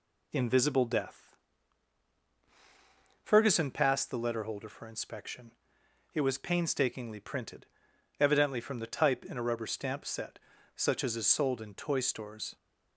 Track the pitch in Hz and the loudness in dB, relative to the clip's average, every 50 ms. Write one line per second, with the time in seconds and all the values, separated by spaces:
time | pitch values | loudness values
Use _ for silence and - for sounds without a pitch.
0 | _ _ _ _ _ _ - 139 123 117 123 127 123 147 131 135 123 117 117 107 | _ _ _ _ _ _ -2 0 2 4 4 4 4 4 4 2 2 4 2 0
1 | 95 - - - - - - _ _ _ _ _ _ _ _ _ _ _ _ _ | 0 -2 -14 -20 -20 -20 -20 _ _ _ _ _ _ _ _ _ _ _ _ _
2 | _ _ _ _ _ _ _ _ _ _ _ - - - - _ _ _ _ _ | _ _ _ _ _ _ _ _ _ _ _ -20 -20 -20 -20 _ _ _ _ _
3 | _ _ _ _ _ - 214 214 214 214 170 - 151 139 - - 147 135 135 - | _ _ _ _ _ 6 6 6 8 6 2 2 0 -2 0 2 2 2 2 0
4 | - - - 120 117 117 113 113 101 110 107 101 107 107 - - 117 113 110 - | -2 -4 -4 -2 -2 -2 -2 -2 -4 -4 -6 -8 -8 -12 -14 -14 -16 -12 -10 -10
5 | - - 120 107 - - - - 120 113 _ _ _ _ _ _ _ _ _ _ | -10 -8 -10 -10 -8 -10 -12 -12 -14 -20 _ _ _ _ _ _ _ _ _ _
6 | _ _ _ 160 139 135 131 - - - 175 175 170 156 - - 139 123 123 131 | _ _ _ 2 2 2 0 -2 -2 0 0 0 0 0 0 0 0 0 0 -4
7 | 120 113 107 107 _ - - 135 113 - - - - _ _ _ _ _ _ _ | -8 -8 -8 -10 _ -6 -6 -6 -6 -6 -12 -16 -18 _ _ _ _ _ _ _
8 | _ _ _ _ 147 143 147 143 147 139 135 123 - - 135 117 113 - - - | _ _ _ _ 4 4 6 4 4 2 0 -6 -4 -4 -6 -6 -6 -8 0 2
9 | 160 143 131 - - - 160 127 117 120 117 113 113 104 - - - 131 135 143 | 4 4 4 0 -4 -8 -6 -2 0 -2 -2 -2 -4 -8 -6 -6 -4 -4 -4 -6
10 | - - - - 113 - _ - _ _ - _ - _ _ - - 147 131 - | -8 -8 -6 -6 -8 -8 _ -20 _ _ -20 _ -20 _ _ -2 0 0 0 0
11 | - 123 110 117 107 - - - 147 135 127 110 110 104 101 - - - 143 135 | -2 -2 -2 -2 0 0 2 2 2 0 0 -2 -6 -12 -12 -10 -4 -2 -2 0
12 | 120 - - - 107 104 107 110 - - - _ _ _ _ _ _ _ _ | 0 -2 -4 -4 -10 -10 -10 -12 -12 -12 -12 _ _ _ _ _ _ _ _